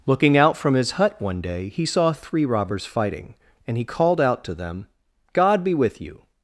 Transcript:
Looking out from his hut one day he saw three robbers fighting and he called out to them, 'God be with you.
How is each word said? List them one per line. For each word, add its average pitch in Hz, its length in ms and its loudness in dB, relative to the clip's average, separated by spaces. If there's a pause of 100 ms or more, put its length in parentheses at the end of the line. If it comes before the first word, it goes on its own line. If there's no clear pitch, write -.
Looking 143 300 4
out 151 220 4
from 143 160 2
his 127 180 0
hut 208 300 -2
one 92 200 -4
day 90 280 -6
he 165 160 -4
saw 165 260 2
three 156 340 -2
robbers 104 400 -2
fighting 101 500 -4 (320)
and 117 100 -4
he 120 80 -4
called 165 380 0
out 127 240 0
to 90 80 -8
them, 87 340 -10 (460)
'God 190 300 2
be 185 100 0
with 127 260 0
you. 78 240 -16 (200)